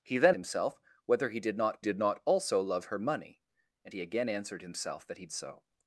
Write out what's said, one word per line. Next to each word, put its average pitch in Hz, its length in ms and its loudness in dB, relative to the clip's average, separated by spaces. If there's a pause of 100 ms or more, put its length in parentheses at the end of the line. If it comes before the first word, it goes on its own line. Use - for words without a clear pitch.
He 127 140 -2
then 165 180 8
himself 92 460 -2 (260)
whether 120 260 2
he 113 80 -4
did 101 180 -2
not 110 220 0
did 101 200 0
not 104 260 2
also 170 360 2
love 95 240 -2
her 101 140 -6
money; 127 420 -6 (420)
and - 100 -16
he 95 120 -8
again 113 260 -2
answered 101 320 -6
himself 82 460 -8
that - 100 -10
he 92 140 -14
so. - 340 -12 (220)